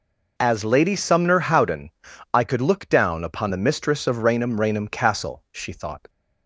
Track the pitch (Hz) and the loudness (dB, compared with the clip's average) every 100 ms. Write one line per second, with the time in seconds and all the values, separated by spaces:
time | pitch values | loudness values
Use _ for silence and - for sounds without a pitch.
0 | _ _ _ _ 123 110 110 127 170 196 | _ _ _ _ 0 0 2 2 2 -2
1 | - 170 175 180 139 160 107 76 73 _ | 0 2 4 2 2 2 2 -4 -12 _
2 | - - - 120 120 127 139 196 - 143 | -20 -20 -2 0 0 0 0 -2 2 4
3 | 98 82 80 - 104 92 110 156 - 147 | 4 -2 -6 -6 -4 0 -2 -2 -4 -2
4 | - 117 113 117 120 107 110 107 107 - | -2 0 2 2 -2 -2 -2 -2 -6 0
5 | 113 101 76 67 _ - - - 80 71 | 0 0 -8 -10 _ -14 -14 -10 -10 -12
6 | - _ _ _ | -16 _ _ _